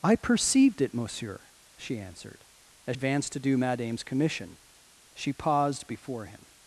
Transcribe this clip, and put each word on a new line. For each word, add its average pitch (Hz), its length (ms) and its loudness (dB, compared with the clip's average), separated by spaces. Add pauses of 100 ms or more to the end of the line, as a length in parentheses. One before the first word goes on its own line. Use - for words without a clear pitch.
"I 202 120 8
perceived 262 640 4
it, 127 120 0
monsieur," 113 480 -6 (360)
she 120 220 -8
answered, - 460 -16 (420)
as 127 100 -4
advanced 135 420 -2
to 143 60 -6
do 135 180 2
madame's 123 460 -2
commission. 131 540 -2 (560)
She - 200 -6
paused 143 540 0
before 117 380 -10
him. 104 220 -20 (200)